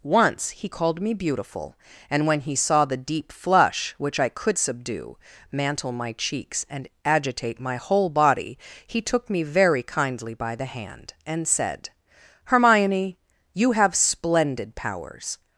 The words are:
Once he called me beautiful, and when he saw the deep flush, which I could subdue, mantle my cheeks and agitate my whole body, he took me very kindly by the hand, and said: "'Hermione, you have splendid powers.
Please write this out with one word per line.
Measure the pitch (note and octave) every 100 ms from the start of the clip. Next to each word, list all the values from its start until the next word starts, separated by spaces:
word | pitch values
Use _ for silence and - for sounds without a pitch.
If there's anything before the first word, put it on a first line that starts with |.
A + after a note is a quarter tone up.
Once | C#3 G#3 F#3 - -
he | - G3
called | - E3 E3
me | G#3
beautiful, | G#3+ F3 B2 F#2+ F2+ D2 - - - -
and | D3
when | D#3 D3+
he | C3+
saw | C3+ - D3+
the | C#3+ C3
deep | C3 D#3 -
flush, | - F3 F#3 D3+ - - -
which | C#3+ C#3+
I | B2+
could | - - G3
subdue, | - A#2+ B2 F#2+ A#1 - - - -
mantle | C#3 C#3+ D3 C3
my | A#2+ A#2+
cheeks | A2+ - C#3 - - -
and | C#3 B2+ _
agitate | D3 D#3 C#3 - A#2 A#2
my | C3
whole | B2 - G3 F#3+
body, | D3 D3+ C3 - B2 - - -
he | A#3
took | G#3+ A#3+ -
me | F#3+
very | D3+ E3 F#3 C#3
kindly | - - C3+ B2 A2+
by | A2+ A#2
the | A#2 C3
hand, | B2+ G2+ A2 B2+ _ -
and | D#3+ D#3+
said: | - G#2+ C#2+ - _ _ _ - _ -
"'Hermione, | B3 A#3+ G#3+ G3 F#3+ F#3+ F3+ _ _ _
you | F3+ B3
have | A3 G3+ -
splendid | - - E3+ E3 D3 B2 G#2+ -
powers. | A#2 F#2 D2 - - - _